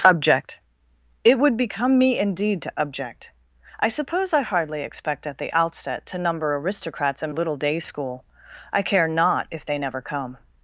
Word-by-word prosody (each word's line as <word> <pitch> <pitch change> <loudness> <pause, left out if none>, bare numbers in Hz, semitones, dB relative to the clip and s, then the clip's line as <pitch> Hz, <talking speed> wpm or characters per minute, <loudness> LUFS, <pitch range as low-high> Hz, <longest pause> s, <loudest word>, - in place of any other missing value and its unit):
Object? 160 -5 +5 0.7
It 245 +4 +8
would 280 -1 +4
become 250 +2 +1
me 255 -1 +5
indeed 200 -1 -1
to - - -7
object! 140 -5 -5 0.5
I - - +2
suppose 335 +8 +2
I 295 -2 +4
hardly 160 - -2
expect 150 0 -5
at 140 -2 -8
the - - -5
outset 165 0 -1
to 185 - -6
number 165 -4 -1
aristocrats 145 -4 -2
in 155 -1 -4
little 155 0 -3
day 145 +3 0
school; 130 -5 -2 0.5
I 200 - +3
care 185 -4 +3
not 165 +1 +2
if 160 - -10
they 145 -1 -1
never 135 -2 -4
come. 130 -2 -7
165 Hz, 170 wpm, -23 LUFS, 145-205 Hz, 0.7 s, It